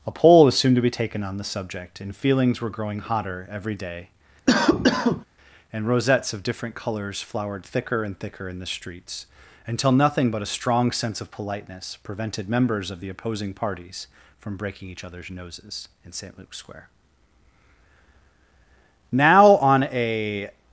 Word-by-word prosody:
A - - -5
poll 165 -1 +9
was 125 - +3
soon 130 -1 +4
to 125 - +3
be 120 - +2
taken 110 -3 -5
on 95 0 -8
the 100 - -8
subject, 90 -3 -9
and 100 0 -11
feelings 130 +2 +1
were 115 -2 -6
growing 105 -1 -7
hotter 100 -4 -5
every 105 +1 -7
day, 90 -2 -11 1.6
and 110 0 -6
rosettes 125 +1 +2
of 100 -4 -10
different 115 -1 -6
colours 100 -4 -6
flowered 100 -4 -8
thicker 125 -2 -4
and 100 -4 -10
thicker 95 -3 -11
in 90 0 -12
the 95 - -12
streets, 90 0 -9 0.4
until 125 +4 0
nothing 145 -1 +3
but 110 -1 -5
a 100 - -7
strong 120 +1 0
sense 115 -4 -4
of - - -12
politeness 100 -3 -10
prevented 110 -1 -8
members 110 -5 -1
of 95 - -12
the 95 - -11
opposing 100 +1 -7
parties 95 -3 -8 0.3
from 100 -2 -10
breaking 100 -1 -10
each 90 0 -13
other's 90 +1 -14
noses 90 +2 -12 0.2
in - - -20
Saint - - -11
Luke's - - -16
Square. - - -18 2.2
Now 190 +10 +9
on 135 -2 +4
a 110 -6 -3
105 Hz, 160 wpm, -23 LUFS, 95-120 Hz, 2.2 s, poll